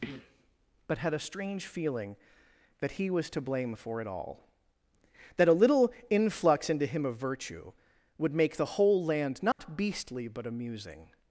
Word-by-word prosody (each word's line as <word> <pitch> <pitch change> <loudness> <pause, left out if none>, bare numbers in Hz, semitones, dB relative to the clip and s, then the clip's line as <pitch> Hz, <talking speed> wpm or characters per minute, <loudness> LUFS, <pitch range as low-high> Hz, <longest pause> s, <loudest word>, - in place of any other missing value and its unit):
But - - -1
had 165 -2 -2
a 155 - -1
strange 190 +4 -7
feeling 120 - -5 0.6
that 140 - -3
he 195 -1 -2
was 170 -4 -1
to 155 - -4
blame 130 -3 -3
for 115 +2 -7
it 110 - -8
all; 95 -2 -10 0.9
that 175 - +7
a 165 - +10
little 245 - +6 0.2
influx 180 -8 +4
into 150 -3 +2
him 150 0 -3
of 125 -3 -3
virtue 130 +1 -7 0.5
would 155 0 -1
make 160 -1 +2
the 150 - +1
whole 200 +2 +4
land 145 -5 -1
not 205 -8 -1
beastly 125 - -4
but 115 +2 -10
amusing. 110 -10 -9
150 Hz, 160 wpm, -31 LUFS, 120-180 Hz, 0.9 s, a